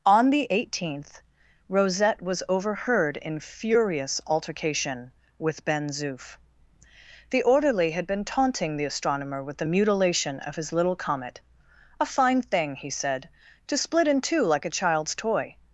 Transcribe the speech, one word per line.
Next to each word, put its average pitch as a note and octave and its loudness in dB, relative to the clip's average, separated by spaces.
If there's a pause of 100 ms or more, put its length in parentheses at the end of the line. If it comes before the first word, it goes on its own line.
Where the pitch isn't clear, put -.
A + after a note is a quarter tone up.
On A3+ 8
the C#4+ 2
Eighteenth, D#3+ -4 (480)
Rosette G3 2
was F3+ -4
overheard F#3+ 0
in D#3 -6
furious G#3 0
altercation D3 -4 (260)
with D#3+ -4
Ben D3+ -2
Zoof. C#3+ -8 (920)
The B3+ 2
orderly A#3+ 4
had F3 -4
been G3+ -4
taunting A3 0
the C#3+ -2
astronomer C#3 -4
with C#3+ -10
the D#3+ -2
mutilation F#3 2
of - -8
his D#3 -6
little F3 2
comet. C3+ -6 (580)
A G4+ 2
fine C4 4
thing, D#3 -2
he - -12
said, C3+ -4 (380)
to D4 -2
split D#4+ 2
in C#4 2
two D#4+ 0
like D#3 2
a - -6
child's D#3+ 0
toy. E3+ -4 (160)